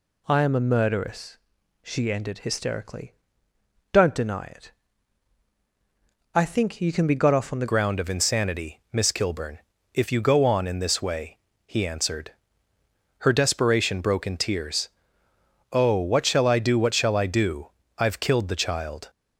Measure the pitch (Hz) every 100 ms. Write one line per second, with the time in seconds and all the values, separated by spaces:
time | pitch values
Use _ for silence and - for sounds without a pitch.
0 | _ _ - 143 147 131 123 120 110 107
1 | 95 - - - _ _ _ _ - -
2 | 113 104 107 98 113 - 123 110 - -
3 | - _ _ _ _ _ _ _ _ 196
4 | 175 - 110 98 - - - _ _ _
5 | _ _ _ _ _ _ _ _ _ _
6 | _ _ _ 170 170 - 220 - 170 165
7 | 160 139 147 139 - 131 123 110 104 95
8 | 87 92 - 113 98 87 80 - _ 117
9 | 107 - 92 82 78 76 _ _ _ -
10 | 120 120 113 147 135 101 92 90 90 -
11 | 95 82 76 _ _ _ _ 113 90 80
12 | - 78 78 _ _ _ _ _ _ _
13 | _ _ 135 123 139 - 123 113 - 95
14 | 104 98 101 90 - 95 76 - - _
15 | _ _ _ _ _ _ _ 127 127 101
16 | 87 127 - 147 123 120 117 120 117 -
17 | 117 104 101 113 101 73 73 _ _ -
18 | 113 - - 127 92 92 - 82 78 76
19 | - _ _